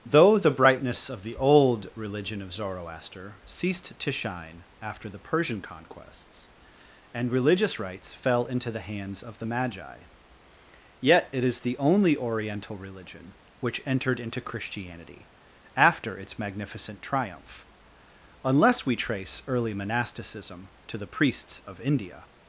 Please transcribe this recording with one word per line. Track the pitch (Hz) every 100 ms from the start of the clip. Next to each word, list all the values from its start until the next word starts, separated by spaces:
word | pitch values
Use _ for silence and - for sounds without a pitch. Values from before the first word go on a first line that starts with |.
Though | - 147 185 214
the | 165
brightness | 131 131 131 127 117 -
of | 113
the | 98
old | 117 135 147 135 113 -
religion | 113 107 104 98 107
of | 95
Zoroaster | 90 101 92 85 82 - 95 98 104
ceased | - - 180 180 - -
to | -
shine | 135 110 90 80 85 - -
after | 107 - 107
the | 98
Persian | - 160 156 107
conquests, | - 80 80 - - - - - - - - - - - -
and | 120 120
religious | 127 131 185 202 -
rites | 95 95 -
fell | - 131 123
into | 120 123 120
the | 107
hands | 101 104 98 95
of | 117 107
the |
Magi, | 113 120 127 95 69 58 - - _ - - - - - - -
yet | 127 170 -
it | 135
is | 123 120
the | 123 123
only | 139 202 185
Oriental | 143 120 113 107 104 - 98
religion | 95 95 92 82 82 - - -
which | 123 -
entered | - 131 131 123
into | 113 123
Christianity | - 110 - - 92 85 80 78 - - - - -
after | - 156 170 110
its | 95 95 -
magnificent | 101 98 101 107 - 104
triumph, | - 139 113 78 53 - - - - - - - - -
unless | 131 139 226 240
we | -
trace | 117 - 104 95 - -
early | 127 113
monasticism | 101 101 117 117 - - 110 - 90 98 - -
to | 110
the | 101
priests | - 143 - - - -
of | 90
India. | 131 143 92 69 - _